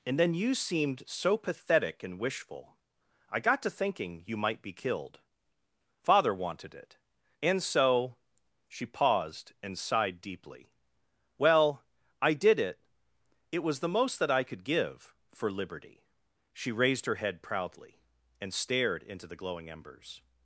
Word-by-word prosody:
And 130 +4 -1
then 170 0 +5
you 225 +10 +1
seemed 145 - -1
so 195 +4 +1
pathetic 175 -5 0
and 90 0 -9
wishful, 135 - -7 0.5
I - - -1
got 275 - +3
to 215 - 0
thinking 185 - -5
you 115 - -5
might 105 +1 -1
be 100 - -11
killed. - - -5 0.8
Father - - +6
wanted 90 -3 -7
it. - - -20 0.4
And 185 +5 +3
so," 125 -7 +3 0.5
she - - -8
paused - - 0
and 95 -2 -8
sighed 95 -5 0
deeply. 95 -2 -14 0.6
"Well, 155 -3 +6 0.4
I 150 +3 +5
did 215 +8 +6
it... - - -2 0.7
It 175 - -2
was 155 -4 -1
the 170 - -2
most 245 +7 +1
that 140 - +2
I 130 0 +4
could 95 - -13
give, - - -2 0.2
for 105 - -3
Liberty..." 95 -2 -9 0.5
She 125 - -5
raised 125 +2 +2
her - - 0
head 100 -6 -4
proudly, - - -7 0.4
and 95 -2 -8
stared 125 +5 0
into - - -13
the - - -13
glowing 85 -3 -8
embers. 80 -1 -16
130 Hz, 150 wpm, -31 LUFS, -, 0.8 s, Father